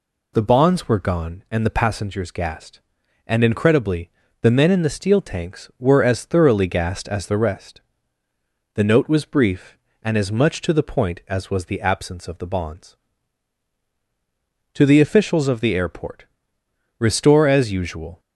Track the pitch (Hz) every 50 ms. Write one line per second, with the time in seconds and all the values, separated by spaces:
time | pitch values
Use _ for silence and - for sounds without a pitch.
0 | _ _ _ _ _ _ _ 117 107 98 123 127 151 180 185 170 - - 117 98
1 | - 101 90 85 82 82 85 87 _ _ 110 113 110 110 _ - 117 110 104 -
2 | 110 101 92 98 90 - _ - 85 80 80 - - - _ _ _ _ _ _
3 | _ _ _ _ _ - 113 117 117 117 113 - - 165 160 147 110 101 90 85
4 | 85 _ _ _ _ _ _ _ - 117 120 131 147 175 196 185 165 - - -
5 | - 185 202 196 - - - 90 85 90 - - - - _ _ 127 127 139 139
6 | 107 123 120 - - _ - 170 165 143 110 101 95 87 - 90 85 87 92 -
7 | - - 101 98 90 - 104 104 113 104 92 - - - _ _ _ _ _ _
8 | _ _ _ _ _ _ _ _ _ _ _ _ _ _ _ - 104 104 107 127
9 | 131 - 156 151 - _ - 147 123 101 90 - - - _ _ _ _ _ _
10 | - 110 110 107 101 95 107 110 139 165 - - - - 160 156 - - - 139
11 | 110 87 85 - _ - 98 98 - - 98 95 90 _ 98 90 - 95 95 -
12 | - - 92 87 - - 85 _ 90 87 98 92 82 78 80 92 - - _ _
13 | _ _ _ _ _ _ _ _ _ _ _ _ _ _ _ _ _ _ _ _
14 | _ _ _ _ _ _ _ _ _ _ _ _ _ _ _ - 147 135 143 147
15 | 147 - - 214 196 - - 165 139 135 127 113 117 113 92 90 90 82 _ -
16 | - - - _ - _ _ _ _ _ _ _ _ _ _ _ _ _ _ _
17 | 117 113 - - - 147 147 151 156 139 139 143 127 107 98 92 90 85 - 82
18 | 80 82 85 _ _ _ _